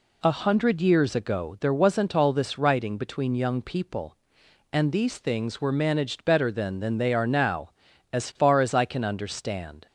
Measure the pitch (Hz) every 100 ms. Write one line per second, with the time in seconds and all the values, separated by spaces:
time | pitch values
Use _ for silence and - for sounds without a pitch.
0 | _ _ 170 147 202 208 240 170 185 170
1 | 139 120 107 98 82 98 143 139 196 202
2 | 202 170 143 135 131 - 143 131 110 104
3 | 123 - 131 123 123 127 - 180 180 113
4 | 78 _ _ _ _ _ _ 151 151 175
5 | 240 - - 113 113 - 139 139 156 151
6 | 135 - - 160 123 107 98 95 107 113
7 | 123 117 117 143 127 85 76 _ _ _
8 | _ 123 - - 143 139 127 131 123 131
9 | 107 101 104 - - 98 80 76 -